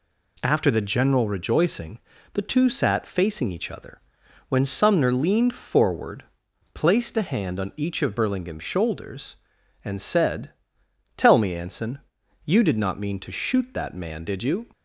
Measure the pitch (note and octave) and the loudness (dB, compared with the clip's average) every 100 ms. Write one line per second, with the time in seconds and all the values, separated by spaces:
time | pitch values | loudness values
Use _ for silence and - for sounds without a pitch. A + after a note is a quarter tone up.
0 | _ _ _ _ B2 D3 D3 A2 G2+ B2 | _ _ _ _ -2 0 2 2 0 0
1 | C3+ C3+ A2 G2 F#2 B2 F3 - D#2+ A2 | 2 2 2 -2 0 2 2 -2 -10 -12
2 | _ - _ - - B3+ B3+ - A2+ G2 | _ -20 _ -6 0 2 2 2 2 0
3 | - - G3+ - A2+ E2+ - - - - | -2 0 0 0 -4 -4 -8 -12 -16 -20
4 | _ _ _ - _ C3 C#3 - G#3+ F#3+ | _ _ _ -20 _ 0 2 4 4 6
5 | B2+ B2+ D#3+ A3 A#3+ - - D3 G#2 E2+ | 4 2 2 2 2 -2 0 4 4 0
6 | D#2+ A2+ - _ _ _ _ - D#3 A3 | -8 -12 -18 _ _ _ _ 0 2 2
7 | A3+ - - A#2+ F#2 F#2 G2 - E3+ - | 0 -4 -2 -2 -2 -4 -6 -4 -6 -2
8 | C3+ G2+ A2 G2 E2+ D#2+ - F3+ A#3 F3 | -4 0 -2 -2 -6 -10 -4 -2 0 -2
9 | - C#3+ - - _ _ _ _ A2 G2 | -8 -12 -14 -18 _ _ _ _ -8 -6
10 | - F3 C#3+ D#2 - _ _ _ _ _ | -2 0 0 -2 -10 _ _ _ _ _
11 | _ - B3 C#3+ G2+ E2+ F2 - A2+ C#3 | _ 2 6 6 4 -2 -6 -6 -8 -8
12 | _ _ _ _ - G3 G3 A2 G2+ - | _ _ _ _ 0 2 4 2 -2 -2
13 | G2+ G2 - - - B3+ B3 F2+ C#2+ D#2+ | -4 -6 -8 -8 0 0 0 -6 -6 -6
14 | E2+ D#2+ E2 G2 A#2 F#3+ A#3 _ | -8 -6 -6 -4 -2 -4 -6 _